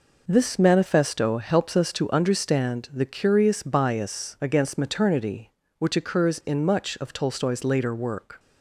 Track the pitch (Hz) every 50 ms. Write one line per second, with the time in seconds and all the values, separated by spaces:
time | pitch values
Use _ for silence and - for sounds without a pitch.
0 | _ _ _ _ _ - 175 247 247 - - - 185 185 180 185 185 - - 156
1 | 143 - - - 113 113 113 117 113 - 165 165 170 - - 185 170 - - -
2 | 156 - - 151 175 185 196 - - - 160 139 127 123 123 120 117 - 143 127
3 | 131 - - - - 202 202 208 214 214 202 - - 139 127 143 135 123 117 110
4 | 104 95 - - - - - _ 143 135 143 151 139 - - - 143 - - -
5 | 214 208 170 131 110 107 95 113 110 _ _ _ _ _ _ _ 160 160 - 170
6 | - - - 180 170 170 160 - _ 147 147 143 151 170 202 190 - - - -
7 | 139 - - - 147 135 - - - 127 123 120 - 131 135 135 123 120 117 117
8 | 120 120 110 95 _ _ - - _ _ _ _